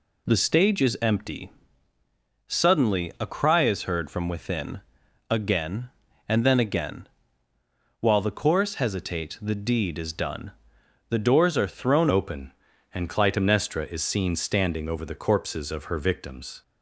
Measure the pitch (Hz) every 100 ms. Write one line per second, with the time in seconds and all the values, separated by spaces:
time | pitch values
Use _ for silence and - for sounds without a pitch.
0 | _ _ - 113 - 160 208 202 131 107
1 | 113 101 - 78 - - _ _ _ _
2 | _ _ _ _ _ - 175 180 117 95
3 | 87 - 107 - 151 170 131 98 - 85
4 | 78 90 87 85 - 82 80 90 _ _
5 | _ _ _ 113 101 90 80 104 123 _
6 | _ _ - 113 123 127 110 95 76 -
7 | - _ _ _ _ _ _ _ _ _
8 | 117 104 101 - 151 180 202 - 123 95
9 | - 85 80 - 104 104 104 120 95 80
10 | 80 82 78 73 85 - _ _ _ _
11 | _ 113 107 139 175 143 98 - 127 147
12 | 165 98 - 73 67 _ _ _ _ 92
13 | 87 - 101 98 98 104 - 80 78 85
14 | - 104 92 85 - 104 92 80 78 80
15 | 76 78 - 104 - 82 73 78 - 80
16 | 85 87 71 65 - - _ _